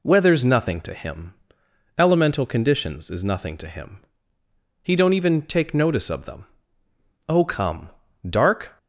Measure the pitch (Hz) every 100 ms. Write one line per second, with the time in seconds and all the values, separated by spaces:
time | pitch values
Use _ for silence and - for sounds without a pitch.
0 | - 196 180 160 123 123 - 82 - 87
1 | 87 78 85 _ _ _ _ _ _ -
2 | 180 175 151 147 127 120 123 143 80 73
3 | - 87 98 95 82 76 80 80 - 101
4 | _ _ _ _ _ _ _ _ - 180
5 | 185 190 175 160 151 175 151 147 156 143
6 | - 69 - - - _ _ _ _ _
7 | _ _ - 165 170 - 92 82 78 _
8 | _ _ 92 104 156 220 - _